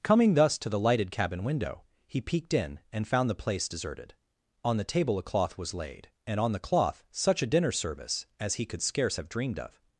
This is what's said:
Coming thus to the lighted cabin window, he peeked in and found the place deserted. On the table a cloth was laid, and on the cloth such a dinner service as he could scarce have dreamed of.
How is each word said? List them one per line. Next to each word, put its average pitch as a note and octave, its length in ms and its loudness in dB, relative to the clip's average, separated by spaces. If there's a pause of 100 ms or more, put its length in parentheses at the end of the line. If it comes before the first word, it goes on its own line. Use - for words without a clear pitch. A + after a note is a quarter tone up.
Coming A3 300 6
thus D3+ 240 6
to - 120 -6
the G#2 100 0
lighted G#2+ 320 2
cabin F2+ 320 -2
window, A2+ 400 -4 (240)
he C3 140 -4
peeked - 340 -2
in D2+ 240 -2 (120)
and A2 160 -4
found B2+ 220 2
the G2+ 60 -2
place G2 340 -4
deserted. D2 480 -10 (480)
On A#2 140 0
the G2+ 80 -2
table B2+ 340 0
a F2+ 40 -4
cloth - 360 -2
was F2+ 160 -8
laid, D#2 340 -10 (160)
and G#2+ 140 -2
on A2+ 140 2
the G2 80 -2
cloth C3+ 500 0
such - 320 0
a B2+ 40 0
dinner D3 260 2
service - 520 -6 (140)
as G#2+ 160 -4
he A#2 100 -4
could - 180 -6
scarce - 340 0
have E2+ 160 -8
dreamed A#2 280 -4
of. - 220 -12 (200)